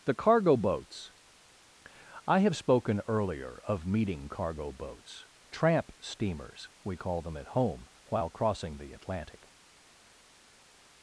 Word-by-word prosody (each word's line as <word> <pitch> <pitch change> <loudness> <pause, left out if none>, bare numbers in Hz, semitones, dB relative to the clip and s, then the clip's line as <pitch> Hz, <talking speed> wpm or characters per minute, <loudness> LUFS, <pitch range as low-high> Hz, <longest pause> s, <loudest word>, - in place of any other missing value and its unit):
THE - - +2
CARGO 225 -4 +7
BOATS - - -3 1.1
I - - +6
have 195 -6 +5
spoken 115 -5 +3
earlier 90 - -2
of 80 - -2
meeting 95 -8 -1
cargo 80 -5 -5
boats 65 - -13 0.2
tramp 160 -1 +3
steamers, 85 - -6
we 95 -3 -6
call 90 0 -3
them 80 -1 -9
at 70 - -13
home 105 - 0 0.2
while - - -1
crossing 75 -3 -2
the 70 -2 -14
Atlantic. - - -10
95 Hz, 120 wpm, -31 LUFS, 75-125 Hz, 1.1 s, CARGO